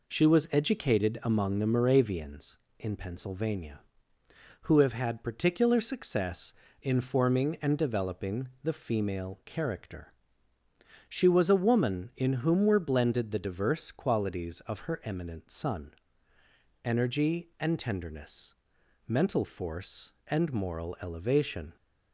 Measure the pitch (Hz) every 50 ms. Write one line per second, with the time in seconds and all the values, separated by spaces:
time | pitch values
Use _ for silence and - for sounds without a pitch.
0 | _ _ - - 160 156 160 160 151 - - 147 151 - 220 - - 139 117 101
1 | 101 107 117 117 - 117 110 107 101 98 98 101 107 110 113 120 120 123 131 135
2 | 120 104 95 82 76 73 71 71 - - - _ _ _ _ _ - 110 104 -
3 | - 92 87 87 - 101 92 92 113 110 107 95 80 76 71 - _ _ _ _
4 | _ _ _ _ _ _ - - - - - _ - - 160 147 139 131 110 117
5 | 127 120 117 113 - 123 113 - - 180 175 - 240 240 240 240 226 - 269 262
6 | - - - 107 92 90 85 - - - _ - - - _ _ - 135 127 127
7 | 127 127 - 131 127 127 127 127 135 147 165 - - 143 147 147 160 131 110 101
8 | 95 95 90 - - 98 101 120 131 131 - _ - 156 156 - - - 117 110
9 | 104 104 98 95 92 95 98 _ _ - - 165 160 127 98 - - - - 76
10 | - - _ _ _ _ _ _ _ _ _ _ _ _ _ _ _ _ - -
11 | - _ - - 185 180 175 180 175 165 202 190 180 214 247 226 151 104 95 90
12 | 90 - _ - 131 131 131 123 117 160 170 190 208 214 208 208 165 143 131 127
13 | 123 120 110 123 117 107 104 104 - 101 87 90 98 117 156 156 - - - -
14 | - 139 117 107 101 98 87 90 85 85 82 - - - 110 - - - 165 -
15 | - 117 98 90 87 85 82 80 _ _ - - - 147 107 82 71 67 - _
16 | _ _ _ _ _ _ _ _ _ _ _ _ _ _ _ _ - 123 117 120
17 | 123 123 120 143 147 156 170 170 170 _ _ _ 147 160 165 - - - 101 92
18 | 87 80 76 76 73 - - - - - _ _ _ _ _ _ _ _ _ _
19 | _ - 110 131 175 202 - 156 104 - - - 95 82 80 90 98 - - -
20 | - - _ _ _ - 147 156 170 151 127 104 95 90 82 82 82 85 - -
21 | - 90 82 82 87 113 135 147 139 - - 87 76 76 - _ _ _ _ _
22 | _ _